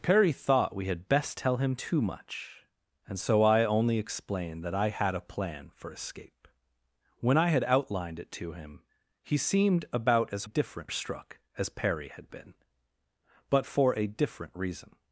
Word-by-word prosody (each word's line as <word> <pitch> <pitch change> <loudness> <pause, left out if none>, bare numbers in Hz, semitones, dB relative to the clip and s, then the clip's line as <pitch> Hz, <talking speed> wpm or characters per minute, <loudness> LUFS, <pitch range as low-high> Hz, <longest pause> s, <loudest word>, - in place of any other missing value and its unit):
Perry 190 0 +6
thought 135 -4 +2
we 95 -1 -4
had 90 -1 -4
best 145 +1 +1
tell 125 -1 0
him 130 -1 0
too 145 +4 -1
much, 95 -7 -7 0.4
and 95 - -6
so 110 0 +4
I 110 +1 +7
only 115 +2 +2
explained 90 -6 -5
that 85 - -5
I 105 +2 +1
had 95 -3 -1
a 90 - -4
plan 85 -6 -7
for - - -12
escape. - - -11 0.7
When 130 +5 +3
I 170 +2 +5
had 130 -6 +3
outlined 95 -11 0
it - - -12
to 85 0 -7
him, 75 -4 -15 0.4
he 150 - 0
seemed 190 +3 +3
about 115 -2 +3
as 100 0 -4
different 105 - -4
struck - - -6 0.2
as - - -2
Perry - - -2
had - - -17
been; - - -16 1.0
but 135 -1 +4
for 135 -3 +3
a 105 - +1
different 110 +8 -4
reason. 90 -1 -7
110 Hz, 170 wpm, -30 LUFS, 95-135 Hz, 1.0 s, I